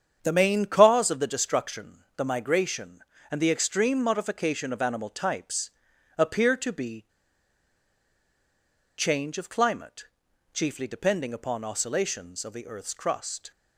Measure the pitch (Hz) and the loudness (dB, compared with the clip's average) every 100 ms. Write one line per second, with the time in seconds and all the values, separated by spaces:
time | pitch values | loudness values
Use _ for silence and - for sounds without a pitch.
0 | _ _ 160 170 196 208 202 - 214 240 | _ _ 0 4 4 2 0 10 10 10
1 | 208 143 135 135 - 131 - - 90 85 | 2 0 -2 -2 0 0 -2 -14 -16 -20
2 | _ - 131 123 117 170 185 - 92 90 | _ -6 -4 -2 2 0 0 -6 -10 -18
3 | - - - 147 160 156 - 190 233 269 | -20 -20 -8 0 2 2 0 0 0 2
4 | 233 214 214 202 165 143 135 120 127 117 | 0 0 -2 -4 -2 -2 -6 -2 -2 -2
5 | 107 - 190 110 - - - _ _ _ | -8 -4 -4 -4 -6 -6 -8 _ _ _
6 | _ - 160 - 233 254 262 170 120 113 | _ 0 0 4 2 2 -4 -6 -8 -10
7 | _ _ _ _ _ _ _ _ _ _ | _ _ _ _ _ _ _ _ _ _
8 | _ _ _ _ _ _ _ _ _ - | _ _ _ _ _ _ _ _ _ -2
9 | - 143 147 170 175 - 233 123 78 - | 0 0 -2 -8 -8 0 2 0 -10 -20
10 | - _ _ _ _ - 151 - 123 113 | -20 _ _ _ _ -4 -4 -2 -8 -2
11 | 190 196 131 117 127 117 107 107 117 156 | 0 0 -4 -6 -4 -4 -4 -4 -2 -2
12 | 196 - 87 90 113 113 117 107 - - | -2 -6 -10 -12 -10 -10 -12 -12 -10 -4
13 | 180 - - - - _ _ | -4 -4 -8 -12 -14 _ _